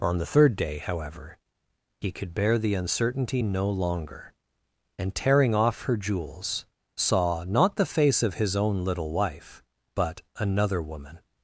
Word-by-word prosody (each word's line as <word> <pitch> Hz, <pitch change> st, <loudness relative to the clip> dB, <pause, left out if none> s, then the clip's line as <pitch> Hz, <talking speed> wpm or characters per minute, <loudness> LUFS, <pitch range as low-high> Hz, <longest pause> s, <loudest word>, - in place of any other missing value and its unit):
On 85 Hz, +1 st, +1 dB
the 85 Hz, -, -2 dB
third 145 Hz, -5 st, +6 dB
day, 75 Hz, -4 st, -3 dB
however, 80 Hz, -3 st, -7 dB, 0.6 s
he 100 Hz, -, -4 dB
could 90 Hz, -2 st, -9 dB
bear 105 Hz, +5 st, +2 dB
the 110 Hz, -2 st, 0 dB
uncertainty 120 Hz, +7 st, 0 dB
no 100 Hz, -2 st, -1 dB
longer, 85 Hz, -6 st, -4 dB, 0.7 s
and 95 Hz, 0 st, -4 dB
tearing 135 Hz, -3 st, +4 dB
off 110 Hz, +2 st, +2 dB
her 120 Hz, -3 st, 0 dB
jewels, 95 Hz, -6 st, -4 dB, 0.3 s
saw, 85 Hz, -2 st, +2 dB
not 165 Hz, -, +3 dB
the 200 Hz, -, +2 dB
face 145 Hz, -6 st, +3 dB
of 105 Hz, -7 st, 0 dB
his 100 Hz, -3 st, 0 dB
own 100 Hz, -2 st, 0 dB
little 85 Hz, -4 st, -3 dB
wife, 85 Hz, -3 st, -4 dB, 0.3 s
but 90 Hz, +3 st, -2 dB, 0.2 s
another 100 Hz, -3 st, 0 dB
woman. 80 Hz, 0 st, -11 dB
95 Hz, 150 wpm, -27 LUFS, 85-110 Hz, 0.7 s, third